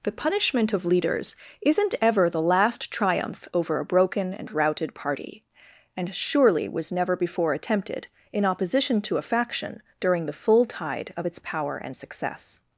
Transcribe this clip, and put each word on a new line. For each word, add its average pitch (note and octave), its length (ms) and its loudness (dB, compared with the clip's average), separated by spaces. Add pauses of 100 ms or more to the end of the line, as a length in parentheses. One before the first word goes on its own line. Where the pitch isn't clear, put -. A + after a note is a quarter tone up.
The G#3 80 -2
punishment C4+ 600 0
of F#3 100 -2
leaders F3 520 2 (260)
isn't F#4+ 400 4
ever G#3+ 280 4
the E3+ 120 0
last F#3 500 2
triumph - 600 -2
over D#3+ 260 0
a C#3+ 60 -4
broken F#3 480 2
and - 180 -10
routed D#3 440 0
party; - 480 -6 (540)
and F3+ 180 -4
surely A#3 540 2
was - 240 -4
never F3+ 240 0
before E3+ 360 0
attempted, - 540 -2 (240)
in G3+ 140 0
opposition G3+ 560 2
to F3+ 160 -2
a C#3 40 0
faction, - 640 -4 (160)
during F3+ 260 0
the D3 80 -4
full A3+ 320 4
tide D3+ 520 -6
of E3+ 100 -4
its E3+ 140 -2
power D3 380 -4
and - 200 -8
success. - 680 -2 (180)